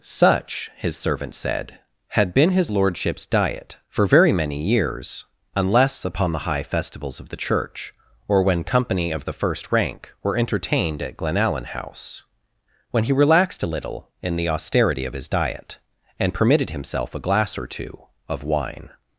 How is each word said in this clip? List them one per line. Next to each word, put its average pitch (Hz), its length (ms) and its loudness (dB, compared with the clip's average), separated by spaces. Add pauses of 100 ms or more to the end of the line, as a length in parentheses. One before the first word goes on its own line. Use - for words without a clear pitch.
Such, - 720 2
his 85 220 0
servant 69 380 0
said, - 440 -2 (300)
had 98 240 0
been 156 180 4
his 180 200 2
lordship's 95 560 0
diet - 520 -2 (120)
for 104 160 2
very 151 260 6
many 73 300 0
years, 76 640 0 (300)
unless 104 500 2
upon 90 260 0
the 78 140 -4
high 73 180 -2
festivals 71 560 -4
of 71 100 -10
the - 80 -10
Church, - 560 -4 (340)
or 98 140 4
when 90 220 2
company 95 480 0
of 76 140 -4
the 76 80 -4
first - 380 -4
rank 92 420 -2 (100)
were 101 140 0
entertained 101 640 -2
at 67 160 -8
Glenallan 82 480 -2
House, - 580 -8 (680)
when 113 120 2
he 131 100 0
relaxed 156 480 4
a 95 60 0
little 58 420 -6 (120)
in 87 160 -2
the 85 120 0
austerity 78 560 2
of 64 80 -6
his 69 140 -4
diet, 78 500 -4 (400)
and 92 160 0
permitted 131 360 2
himself - 440 -2
a 73 60 -6
glass 98 380 0
or 62 100 -6
two - 380 -10 (220)
of 71 160 -6
wine. 73 460 -4 (280)